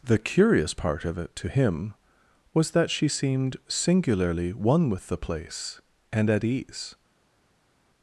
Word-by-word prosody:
The 110 - +4
curious 190 - +4
part - - -4
of 85 0 -4
it 85 - -9
to - - -6
him 110 -6 0 0.6
was 160 0 +2
that 170 -1 +3
she 150 - +1
seemed 130 -2 -1
singularly 95 - +1
one 130 +11 +3
with 95 -5 -4
the - - -3
place - - -8 0.3
and 110 0 +1
at 105 0 +2
ease. 125 +3 -4
120 Hz, 140 wpm, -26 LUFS, 100-155 Hz, 0.6 s, The